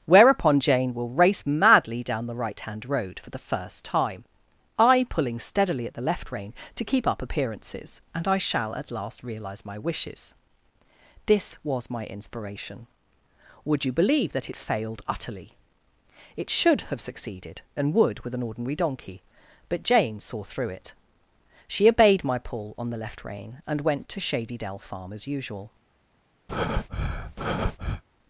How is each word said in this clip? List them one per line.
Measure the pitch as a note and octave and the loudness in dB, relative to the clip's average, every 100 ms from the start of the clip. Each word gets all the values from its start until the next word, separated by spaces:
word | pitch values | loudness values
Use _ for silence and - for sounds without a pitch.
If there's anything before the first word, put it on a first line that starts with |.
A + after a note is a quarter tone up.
Whereupon | - F#3 A#3+ C4+ D#3+ C#3+ | 8 10 10 8 4 4
Jane | C#3 B2+ B2+ | 4 2 2
will | A#2+ A#2+ | -2 -4
race | C3 F3+ G3+ | 4 4 4
madly | - D3 G3+ G#3 - A#2 | 0 4 6 6 6 -6
down | B2 A2+ A#2 | -2 -4 -4
the | |
right | A#2+ A#2 - | -4 -4 -4
hand | - G#2+ | -8 -8
road | A#2+ C#3 F#2+ - | -4 -4 -4 -10
for | - | -12
the | - | -12
first | - G#2+ F2+ - | -4 -4 -2 -6
time, | - E3+ B2 F#2+ - _ _ _ _ - | -2 -2 -2 -6 -16 _ _ _ _ 4
I | A#3+ B3+ | 6 6
pulling | B3 - C3 A#2 | 2 0 0 -2
steadily | - - G3 C#3 | -2 0 0 0
at | A#2 | -4
the | - | -4
left | C3 E3+ - | -4 -4 -6
rein | A2+ G2+ - - | -8 -8 -14 -4
to | - | -4
keep | - C4 | 0 0
up | C3+ G#2 | 0 -2
appearances, | C3 - B2+ G#2+ - - - - _ | -4 -2 -2 -2 -4 -4 -6 -8 _
and | - F3+ | -4 -2
I | F#3+ | 0
shall | - D#3 A2 | 0 -2 -2
at | A2+ - | -6 -8
last | A2+ G#2 - | -6 -6 -8
realise | B2 A2 G2+ G2+ | -8 -8 -6 -8
my | G#2 G#2 | -8 -6
wishes." | C#3+ D#3 - - - - _ _ _ _ _ _ _ - - | -4 -4 -6 -6 -8 -10 _ _ _ _ _ _ _ -12 2
This | G#3 - - | 2 4 0
was | D3+ B2+ - | 0 -4 -4
my | A#2+ | -6
inspiration. | A2 G2+ - A#2 G#2 G2+ - G#2+ A2+ _ _ _ _ _ - - | -6 -8 -8 -8 -8 -10 -12 -14 -16 _ _ _ _ _ -20 -10
Would | D3 D3 | 0 0
you | C3+ | 2
believe | B2+ G3+ D4+ E3+ | 2 4 4 2
that | C3+ - | -2 -4
it | |
failed | - - A2+ A2 A2+ - | -8 -4 -2 -2 -6 -6
utterly? | - - G2 E2+ _ _ _ _ _ _ _ - - | -6 -6 -8 -14 _ _ _ _ _ _ _ -14 -10
It | - | 0
should | - E4+ C4 | 4 4 2
have | - C3 | 0 -2
succeeded, | - - - F#2 E2 - _ | -2 -2 -6 -8 -10 -12 _
and | - C#3+ | -2 0
would | F#3 D#3 G#2+ | 4 4 2
with | B2 | -6
an | B2 | -6
ordinary | A#2 A2 A#2+ D3 | -6 -6 -6 -2
donkey, | E3 C3 - F2+ _ _ _ _ _ | -2 -4 -12 -16 _ _ _ _ _
but | C#3 | -4
Jane | - A#3+ B2+ G#2+ | 4 4 4 -2
saw | - A2 | -4 -4
through | G2+ - A#2 | -6 -4 -4
it. | F#2 - - _ _ _ _ _ _ - | -4 -12 -14 _ _ _ _ _ _ -8
She | - G#3 | 4 6
obeyed | A#3 G#3+ F#3+ | 8 6 6
my | C#3 B2 | 2 -2
pull | - A#2 G#2 - | -4 -8 -8 -6
on | A#2+ | -6
the | A#2 | -4
left | G#2+ - | -8 -10
rein, | A#2+ G#2 G#2+ B2+ - | -12 -12 -12 -14 -6
and | D3+ | 0
went | D3+ C#3+ - | 0 0 -4
to | - | -6
Shady | - C3 A2+ A#2+ | -2 -2 -4 -8
Dell | G2+ G2 | -8 -8
Farm | - F#2+ F#2 | -10 -10 -8
as | G#2+ - | -8 -4
usual. | C#3+ - G2+ G#2 _ _ _ _ _ _ _ - - - - - - - - - - - - - - - - _ _ | -6 -6 -10 -12 _ _ _ _ _ _ _ -8 -4 -2 -2 -2 -4 -4 -4 -8 -8 -4 -2 -2 -2 -6 -6 _ _